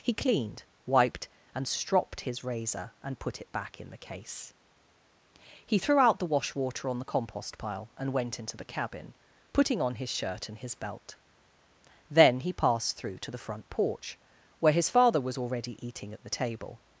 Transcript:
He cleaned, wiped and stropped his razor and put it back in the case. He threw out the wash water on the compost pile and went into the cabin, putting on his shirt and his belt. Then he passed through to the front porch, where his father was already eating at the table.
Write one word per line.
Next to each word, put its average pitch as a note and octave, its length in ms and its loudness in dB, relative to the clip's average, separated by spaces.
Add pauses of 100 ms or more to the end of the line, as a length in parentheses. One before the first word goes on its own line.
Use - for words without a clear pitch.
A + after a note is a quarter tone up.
He A#3+ 120 0
cleaned, C3+ 500 0 (220)
wiped B2+ 420 4 (260)
and C3+ 140 -4
stropped - 540 0
his B2 220 -6
razor A2+ 480 -4 (120)
and C3+ 160 -6
put - 200 -6
it - 120 -14
back - 280 -6
in F#2+ 100 -12
the G2 80 -16
case. - 560 -14 (1120)
He G#3+ 120 2
threw C#4+ 220 4
out B3 200 6
the F#3+ 60 0
wash D3+ 300 0
water C3 340 -2
on B2 100 -2
the A#2+ 60 -6
compost - 520 -4
pile G#2 400 -6
and C3+ 160 -2
went B2 260 -2
into A2 180 -10
the - 80 -12
cabin, - 480 -8 (400)
putting B3+ 280 2
on B2+ 140 2
his B2 140 -6
shirt F#2 400 -4
and G#2+ 80 -10
his B2 180 -8
belt. - 400 -10 (920)
Then C#3 320 8
he F3 120 -4
passed A#2+ 440 2
through F#2+ 220 -6
to - 120 -10
the B2 60 -8
front A2 320 -8
porch, - 480 -2 (420)
where D#3 140 6
his E3 160 2
father A#3+ 320 6
was B2+ 160 -4
already B2 480 -4
eating G#2+ 280 -8
at - 100 -16
the - 60 -12
table. A2+ 520 -4 (200)